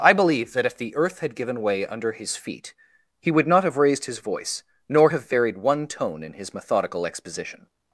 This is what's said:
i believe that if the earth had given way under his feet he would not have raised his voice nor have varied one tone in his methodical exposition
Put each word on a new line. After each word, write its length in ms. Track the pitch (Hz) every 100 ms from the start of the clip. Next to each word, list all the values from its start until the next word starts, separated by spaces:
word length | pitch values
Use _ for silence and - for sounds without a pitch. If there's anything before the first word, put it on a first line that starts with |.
i 100 | 160
believe 400 | 196 180 139 113
that 120 | 127
if 100 | 120
the 200 | - 117
earth 240 | - 180 -
had 160 | 151
given 260 | 117 123 120
way 240 | 107 98
under 280 | 98 113 113
his 220 | 110 104
feet 380 | - - - - _ _ _ _ _
he 100 | 170
would 160 | 156
not 180 | 147 180
have 140 | 180 135
raised 280 | 143 139
his 120 | - 113
voice 460 | - - - - _ _ -
nor 220 | 147 156
have 180 | 135 -
varied 300 | 127 117 95
one 300 | 117 147 147
tone 360 | - 117 78
in 160 | 78 98
his 140 | 95
methodical 520 | 98 - 110 87 87 85
exposition 640 | - 90 85 80 - _ _ _